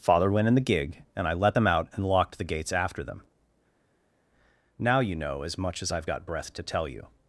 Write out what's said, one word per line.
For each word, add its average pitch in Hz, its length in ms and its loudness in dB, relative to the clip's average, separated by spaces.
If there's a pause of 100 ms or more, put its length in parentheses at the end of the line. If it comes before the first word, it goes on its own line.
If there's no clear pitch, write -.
Father 92 300 4
went 107 160 4
in 120 80 6
the 131 60 4
gig, 87 420 -2 (120)
and 92 120 -2
I 82 60 0
let 101 240 2
them 113 120 4
out 85 260 2
and 98 120 -2
locked 95 320 2
the 101 60 -6
gates 82 300 -4
after 90 280 -2
them. - 220 -12 (1600)
Now 123 220 2
you 98 140 0
know 71 280 -4
as 85 160 -8
much 92 240 -4
as 87 80 -4
I've 82 160 -4
got 80 200 -6
breath 80 280 -8
to - 100 -12
tell 82 240 -4
you." 62 200 -12 (220)